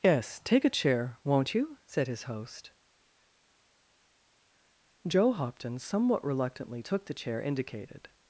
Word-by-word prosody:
Yes, 150 - +4
take 255 +6 +5
a - - +8
chair, 125 - +1
won't 140 -1 +3
you?" 280 +6 0
said 140 -4 -1
his 120 -4 -6
host. 115 -2 -10 2.4
Joe 190 +8 +6
Hopton 125 - -5
somewhat 220 - +1
reluctantly 130 -3 -3
took 195 +11 -3
the 150 - -6
chair 115 -4 -5
indicated. 130 -7 -6
135 Hz, 125 wpm, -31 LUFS, 120-195 Hz, 2.4 s, a